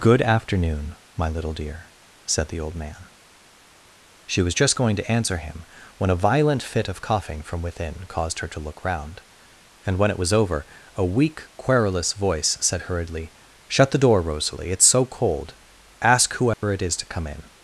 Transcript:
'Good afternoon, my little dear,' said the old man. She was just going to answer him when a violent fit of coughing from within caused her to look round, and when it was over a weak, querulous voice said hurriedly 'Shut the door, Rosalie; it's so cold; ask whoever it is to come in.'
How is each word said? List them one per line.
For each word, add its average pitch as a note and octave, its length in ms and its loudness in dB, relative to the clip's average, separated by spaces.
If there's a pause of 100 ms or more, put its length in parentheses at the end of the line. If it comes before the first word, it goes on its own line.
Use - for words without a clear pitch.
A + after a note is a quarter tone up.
'Good A#2+ 220 6
afternoon, E2+ 720 0 (200)
my E2 140 -2
little D#2+ 240 -4
dear,' D#2 400 -10 (320)
said - 240 -2
the E2+ 100 -6
old D#2 140 -6
man. D#2+ 380 -12 (1120)
She - 160 0
was F2 140 0
just C#3 200 2
going A2+ 220 2
to - 160 -4
answer A2+ 240 0
him D#2 300 -10 (320)
when F#2+ 120 0
a F2+ 140 2
violent C#3 380 4
fit - 260 -4
of F#2+ 140 -8
coughing F2 400 -4
from E2+ 200 -6
within E2+ 460 -8
caused E2 320 -4
her - 80 -8
to D#2 140 -10
look D2+ 240 -10
round, E2 340 -6 (680)
and F#2 120 0
when G2+ 120 4
it F#2 80 -2
was F2+ 140 0
over F#2 340 2 (300)
a G2 80 0
weak, B2+ 440 0 (100)
querulous G2+ 560 2
voice F#2 480 0
said - 220 -2
hurriedly E2 500 -6 (340)
'Shut C3+ 220 4
the D3+ 80 0
door, A#2 240 6
Rosalie; D#2 500 -4
it's - 140 4
so B2+ 180 6
cold; D#2+ 520 -4 (440)
ask B2 360 4
whoever G#2+ 360 0
it F#2+ 100 -2
is F2 140 -2
to - 100 -10
come D#2+ 220 -8
in.' D2 220 -14 (140)